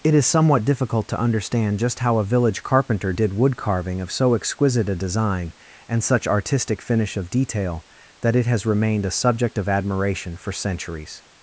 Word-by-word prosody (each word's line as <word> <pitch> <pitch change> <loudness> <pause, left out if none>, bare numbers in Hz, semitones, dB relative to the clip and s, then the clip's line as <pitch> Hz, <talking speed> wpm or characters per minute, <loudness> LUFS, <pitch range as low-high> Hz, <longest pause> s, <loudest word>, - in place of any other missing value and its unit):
It 155 0 +4
is 145 -4 +5
somewhat 155 -6 +5
difficult 125 -5 0
to - - -3
understand 110 -2 0
just 120 +4 -1
how 120 -2 +2
a 110 - +2
village 115 0 +1
carpenter 115 -8 +1
did 100 +2 0
wood 125 +5 +2
carving 95 -6 -3
of 95 0 -7
so 125 -2 +3
exquisite 120 0 +1
a 100 - -1
design 95 -2 -2 0.4
and 115 0 0
such 125 +1 +2
artistic 110 0 0
finish 110 -4 -1
of 90 -3 -5
detail 100 -10 -2 0.4
that 115 0 +2
it 125 -1 +3
has 115 -4 0
remained 110 -1 +1
a 95 - -2
subject 120 +1 +1
of 100 - -2
admiration 100 -3 -2
for 100 +1 -8
centuries. 85 -5 -6
110 Hz, 185 wpm, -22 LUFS, 95-120 Hz, 0.4 s, is